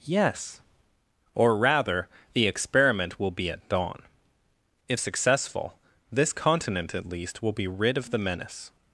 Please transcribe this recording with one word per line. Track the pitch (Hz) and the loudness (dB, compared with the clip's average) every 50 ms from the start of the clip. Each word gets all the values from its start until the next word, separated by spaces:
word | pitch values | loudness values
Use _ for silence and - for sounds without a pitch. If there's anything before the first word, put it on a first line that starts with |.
| - | -4
"Yes. | 147 170 208 202 139 - - - - - - _ _ _ _ _ _ _ _ _ _ _ _ _ _ _ | 0 0 2 2 2 0 -2 -12 -12 -14 -18 _ _ _ _ _ _ _ _ _ _ _ _ _ _ _
Or | - 117 117 110 | 4 4 4 6
rather, | 104 113 131 151 147 127 - 87 90 90 _ - - _ _ _ | 4 4 4 4 4 2 0 -2 -2 -2 _ -16 -20 _ _ _
the | 131 113 | 2 2
experiment | 98 - - - - - 135 139 135 113 98 90 85 - - | 2 2 -2 -6 2 4 4 4 4 4 0 -2 -4 -4 -4
will | 101 95 | -4 -4
be | 87 - 92 85 | -2 -2 -4 -4
at | 78 82 _ _ | -6 -8 _ _
dawn. | 101 92 90 - - - - - _ _ _ _ _ _ _ _ _ _ _ _ _ _ _ - | 0 0 0 -2 -6 -12 -18 -20 _ _ _ _ _ _ _ _ _ _ _ _ _ _ _ -4
If | 127 | -4
successful, | - - 104 95 - - 127 131 139 - - - - - - - _ _ _ _ _ _ _ | -4 -4 -6 -4 0 4 4 4 2 0 -6 -6 -6 -8 -8 -12 _ _ _ _ _ _ _
this | 110 123 151 - - | 0 0 0 0 -2
continent | - - 156 160 165 - - 98 90 85 - - | 0 2 2 2 2 0 -2 -2 -4 -4 -4 -6
at | 92 95 | -8 -6
least | 90 90 87 85 - - - | -6 -8 -8 -8 -10 -8 -4
will | - 110 | -4 -4
be | 104 107 98 | -2 -2 -4
rid | 92 92 95 107 120 131 | -4 -2 0 0 0 0
of | 143 123 - | -2 -4 -2
the | - | -4
menace." | 110 101 95 87 87 - - - - - - _ _ _ _ | -2 -2 -2 -2 -4 -8 -12 -14 -16 -18 -18 _ _ _ _